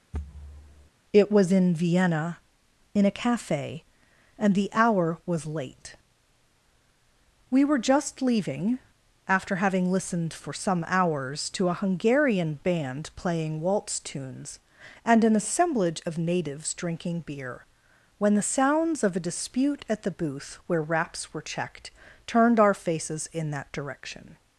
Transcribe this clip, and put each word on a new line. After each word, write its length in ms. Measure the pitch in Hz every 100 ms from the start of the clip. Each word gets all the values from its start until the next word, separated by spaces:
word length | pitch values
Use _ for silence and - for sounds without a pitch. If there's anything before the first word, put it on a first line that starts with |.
| _ - - - - - - - _ _ _
It 180 | 208 202
was 200 | 208 175
in 220 | 190 180
Vienna, 640 | 160 175 175 180 160 165 165 _ _ _ _ _
in 120 | 208 202
a 40 |
cafe, 760 | - 240 240 - 156 127 127 _ _ _ _ _ -
and 200 | 208 190
the 120 | 196
hour 460 | 220 233 202 165 165
was 220 | - 170 156
late. 480 | 156 127 - - - _ _ _ _ _ _ _ _ _ _ _ _ _ _ _
We 140 | 262
were 160 | 285 294
just 420 | 214 277 - -
leaving, 580 | 262 226 160 139 190 254 _ _ _ _ -
after 280 | 190 - 180
having 360 | 196 185 180
listened 400 | 185 - 175 165
for 200 | - -
some 320 | - - 180 160
hours 600 | 185 175 147 131 147 -
to 180 | - 180
a 60 |
Hungarian 840 | 175 196 175 220 269 285 196 160 147
band 460 | 185 170 135 131 156
playing 460 | - 185 170 156 156
waltz 400 | 170 208 - -
tunes 580 | - 147 131 127 143 - _ _ - -
and 180 | 220 233
an 140 | 220 214
assemblage 640 | - - 349 254 175 160
of 140 | - 160
natives 560 | 165 180 147 139 160
drinking 460 | - 170 165 180 170
beer, 460 | 151 143 131 123 - _ _ _ _ _
when 160 | 208
the 80 | 208
sounds 640 | - - 269 311 330 311
of 100 | 202
a 60 | 180
dispute 640 | 170 - - 247 277 285 -
at 140 | 214
the 80 | 202
booth 480 | 165 165 139 - - -
where 160 | 170
wraps 520 | 151 165 170 - -
were 80 | 156
checked 480 | - - 120 - - _ - -
turned 340 | - 233 233 226
our 160 | 208
faces 540 | 196 - 160 - 156 -
in 200 | 165 156
that 200 | 147 -
direction. 640 | - 143 - - - - 160 _